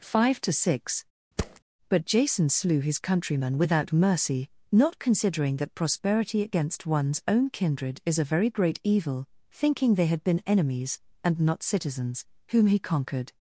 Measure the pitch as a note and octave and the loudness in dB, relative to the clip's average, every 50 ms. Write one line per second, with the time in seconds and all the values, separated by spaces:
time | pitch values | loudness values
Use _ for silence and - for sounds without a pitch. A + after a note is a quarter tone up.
0 | - - - A3 A3+ B3+ C4+ - - - D#3 - - F#3+ C#3+ A#2 _ - - - | -10 -2 0 2 2 2 0 0 -2 -2 -2 0 0 0 0 0 _ -8 -8 -8
1 | - _ _ _ _ _ _ - - - - - _ _ _ _ _ _ G3 E3+ | -10 _ _ _ _ _ _ -6 -6 -6 -10 -20 _ _ _ _ _ _ 0 0
2 | D#3+ - - A3 C#4 C#4+ - - D#3+ C#3+ - - - F3+ D#3+ C#3+ C3+ D3+ D3+ - | 0 2 0 2 2 2 0 0 0 2 0 0 0 2 2 2 0 -2 -4 -4
3 | - - F#3+ F3+ - - D3+ C#3 C3 B2+ C3+ C#3 F3 D#3 E3+ D#3 C#3+ - D#3 D#3+ | -2 -2 -2 -2 0 -2 -2 -2 -2 -2 0 0 2 2 2 0 0 2 2 2
4 | F#3 G3 F#3 D#3 - - C3+ B2+ C3 _ - - - _ - G#3 C4+ E4 - _ | 4 4 2 0 0 -2 -4 -4 -4 _ -14 -20 -6 _ 4 4 4 4 0 _
5 | - B3+ G#3+ - - G3 D#3+ D#3 D3 C#3 C3+ C3+ D3 - _ - E3+ D3+ - - | -2 0 0 2 0 -2 0 0 -2 -2 0 -2 -4 -8 _ -4 -4 -4 -4 -2
6 | - G3 G#3 A3 A3 - - G#3+ G3+ G#3+ - F3 D3 D#3 - - - D#3+ D#3 D3 | -2 0 0 0 -2 -2 -2 -2 -2 0 0 -2 -2 -2 -4 -8 -4 -2 0 0
7 | C#3 C#3 D3+ - _ - G3+ A#3 C4 C4+ - - F#3+ D#3+ C#3+ C3 C#3 C3 C3 - | 0 0 -2 -2 _ 0 2 2 0 0 -2 -2 -2 -2 0 -2 -4 -6 -6 -6
8 | _ E3+ D#3 E3 D3+ C#3 D#3+ E3 G#3 A#3 - - F#3 E3 D#3+ - - G#3 G#3 G#3 | _ -2 -2 -2 0 0 0 0 0 0 0 0 0 0 0 -2 -2 0 0 0
9 | E3 D3 C3 B2+ C3+ _ - - _ _ - - - D4+ C#4+ - C4+ B3 G#3+ F3+ | 0 -2 -4 -6 -8 _ -16 -20 _ _ -6 -2 0 0 0 2 2 2 2 2
10 | F3 D#3+ E3 D#3 _ F#3 E3+ E3+ - - G#3 G3 D#3 C3+ B2+ B2 B2+ C3+ - - | 2 0 0 0 _ 0 0 0 0 0 2 2 2 0 -2 -4 -4 -6 -8 -10
11 | _ - - _ - F3 E3 E3 D#3+ D#3 D#3+ - - - - F3+ - D3 C3 B2+ | _ -20 -20 _ -2 -2 0 2 2 0 0 -2 -4 -4 -2 -2 -2 -4 -6 -4
12 | B2 B2 B2 - - - - - _ _ - A#3 G#3+ G3+ G3+ G3 - - E3+ C#3+ | -6 -6 -6 -8 -14 -18 -20 -20 _ _ 2 4 4 4 2 0 0 -2 -2 -2
13 | C3 - C#3+ B2+ B2+ - _ _ _ _ | -2 -2 -4 -6 -6 -8 _ _ _ _